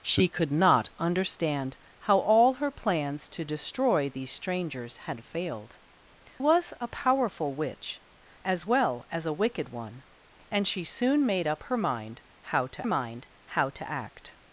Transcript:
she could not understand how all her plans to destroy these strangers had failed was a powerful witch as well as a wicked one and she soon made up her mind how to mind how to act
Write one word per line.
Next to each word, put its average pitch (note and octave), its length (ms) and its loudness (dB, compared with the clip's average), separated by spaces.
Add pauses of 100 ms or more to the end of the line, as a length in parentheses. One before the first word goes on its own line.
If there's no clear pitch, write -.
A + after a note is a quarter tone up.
she F#3+ 240 4
could D#3+ 240 -2
not D3+ 460 4
understand E3 800 -2 (220)
how G3 200 4
all A3+ 360 6
her C#4 160 -4
plans D3 580 -2
to E3 160 -6
destroy D3+ 640 0
these C3 220 -8
strangers D#3+ 680 -6
had A#2+ 260 -8
failed C3+ 540 -8 (600)
was D#4+ 440 2
a A#3+ 80 -6
powerful A#3 680 0
witch - 460 -6 (440)
as F3+ 200 0
well F#3 460 2
as E3 160 -4
a D#3 60 0
wicked D#3+ 360 0
one A#2+ 360 -10 (460)
and G3+ 160 0
she F3 180 -2
soon C4+ 420 2
made F#3 200 2
up D3+ 180 -2
her B3+ 120 -2
mind A#2+ 460 -2 (200)
how C3+ 260 0
to - 200 -6
mind B2+ 440 -2 (180)
how C#3 240 0
to - 180 -10
act - 480 -8 (160)